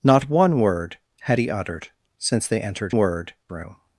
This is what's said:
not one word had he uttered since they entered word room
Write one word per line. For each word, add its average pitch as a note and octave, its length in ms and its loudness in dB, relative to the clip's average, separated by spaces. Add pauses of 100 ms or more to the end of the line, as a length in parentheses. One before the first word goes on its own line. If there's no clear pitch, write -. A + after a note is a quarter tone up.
not C3+ 260 4
one E3 300 2
word F2 380 0 (240)
had B2 180 0
he A#2+ 120 -2
uttered F2+ 380 -6 (300)
since - 280 -2
they A2 140 -2
entered G#2 360 -6
word F2 380 0 (160)
room D#2+ 280 -14 (220)